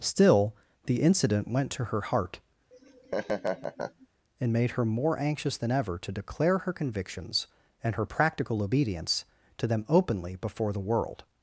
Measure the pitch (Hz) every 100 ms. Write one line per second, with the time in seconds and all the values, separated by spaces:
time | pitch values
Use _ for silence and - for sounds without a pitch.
0 | - - 196 107 107 - _ _ - 120
1 | 147 190 - 104 - 123 135 - 117 107
2 | - 120 90 - _ _ _ - - -
3 | - 101 - 101 104 95 - - - _
4 | - _ _ _ 120 113 120 - 113 113
5 | 151 156 147 147 143 - 113 131 107 87
6 | - 98 - - 160 185 - 175 147 107
7 | 92 - 87 - - _ _ _ 117 110
8 | 104 - 156 - 127 110 101 131 120 85
9 | - - - _ _ - 110 113 107 170
10 | 185 101 87 92 107 - 107 101 95 113
11 | - - - _